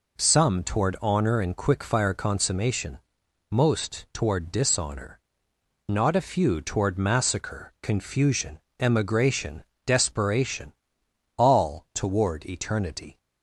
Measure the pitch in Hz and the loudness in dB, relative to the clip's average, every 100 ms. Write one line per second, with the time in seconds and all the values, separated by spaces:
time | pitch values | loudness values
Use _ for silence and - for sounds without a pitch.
0 | _ - - 147 156 92 87 110 95 90 | _ -2 2 4 4 2 -2 0 0 0
1 | 107 104 107 117 90 90 - 139 - 113 | 0 2 2 2 0 -2 0 0 0 0
2 | 101 92 107 101 - 92 120 - 82 69 | 0 0 -2 -2 -2 0 -2 -2 -8 -12
3 | _ _ _ _ _ 107 151 120 - - | _ _ _ _ _ 2 2 2 -4 -12
4 | - - 113 95 85 101 139 - 76 69 | -14 -4 0 0 -2 -2 0 0 -2 -10
5 | - - _ _ _ _ _ _ - 104 | -14 -20 _ _ _ _ _ _ -2 2
6 | 123 180 - - 165 80 - 110 101 92 | 2 2 -2 0 2 0 -2 0 0 2
7 | 95 123 - 104 - - - _ - 101 | 0 2 0 -4 -6 -14 -16 _ -2 -2
8 | - 135 143 120 - 76 _ _ 123 113 | -2 0 0 0 -6 -12 _ _ 2 2
9 | 101 110 131 - 76 76 - _ - 127 | 2 2 2 0 -8 -12 -16 _ 0 2
10 | - - 101 110 131 - - _ _ _ | 2 0 0 0 -2 -6 -12 _ _ _
11 | _ _ _ - 123 123 80 78 _ - | _ _ _ 2 4 6 2 -6 _ -6
12 | 101 101 101 80 - 90 - 107 90 - | -2 0 0 -2 -8 -10 -2 -2 -2 -6
13 | 78 _ _ _ | -14 _ _ _